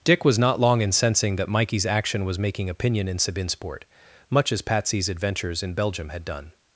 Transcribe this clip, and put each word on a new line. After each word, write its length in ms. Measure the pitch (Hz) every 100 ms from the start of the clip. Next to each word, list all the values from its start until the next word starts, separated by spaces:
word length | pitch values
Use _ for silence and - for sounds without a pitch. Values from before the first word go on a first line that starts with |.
Dick 220 | - 175
was 140 | 151 113
not 200 | 123 123
long 220 | 120 120
in 100 | 104
sensing 440 | - 117 107 107
that 140 | 95 90
Mikey's 360 | 107 113 104
action 400 | 95 104 - 107
was 140 | 95 90
making 300 | 104 - 95
opinion 380 | 90 123 110 95
in 100 | 92
Sabinsport, 680 | - 92 90 - 87 67 - _ - - _
much 220 | 139 143
as 120 | 110
Patsy's 460 | - 110 - 104 92
adventures 520 | 87 101 95 90 85
in 120 | 95
Belgium 360 | 87 104 90 78
had 160 | 80
done. 280 | 82 73 76 _ _